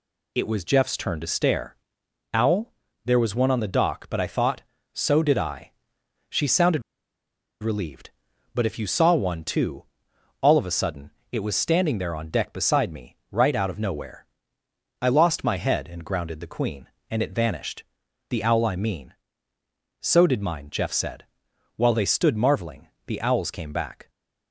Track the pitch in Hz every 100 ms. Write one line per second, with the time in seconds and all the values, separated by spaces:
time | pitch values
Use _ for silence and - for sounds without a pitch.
0 | _ _ _ 123 101 107 - 135 127 -
1 | 110 82 80 - 143 85 58 _ _ _
2 | _ _ _ 113 127 185 233 _ _ _
3 | - 123 113 107 131 127 104 123 90 71
4 | - 101 92 - 123 131 _ _ _ -
5 | - 151 147 117 78 69 - _ _ _
6 | _ _ _ - 143 - 175 160 - _
7 | _ _ _ _ _ _ 110 104 82 65
8 | - _ _ _ _ - 110 - 107 -
9 | 165 165 95 82 78 - 104 69 _ _
10 | _ _ _ _ 139 156 92 - 90 76
11 | 73 _ _ 120 104 - - 165 180 110
12 | 87 80 80 113 107 95 - 147 107 73
13 | 60 _ _ 101 135 127 98 90 104 76
14 | 67 - _ _ _ _ _ _ _ _
15 | 127 139 170 - 127 95 117 92 71 85
16 | 82 92 85 78 82 - 127 69 - _
17 | _ 110 104 101 117 80 - - - _
18 | _ _ _ 117 107 113 113 92 110 82
19 | 64 _ _ _ _ _ _ _ _ _
20 | - 170 175 117 98 76 73 - 87 -
21 | 76 62 - _ _ _ _ - 120 113
22 | 98 - 165 107 127 135 85 65 - _
23 | - 107 120 120 87 - 76 78 69 -
24 | - _ _ _ _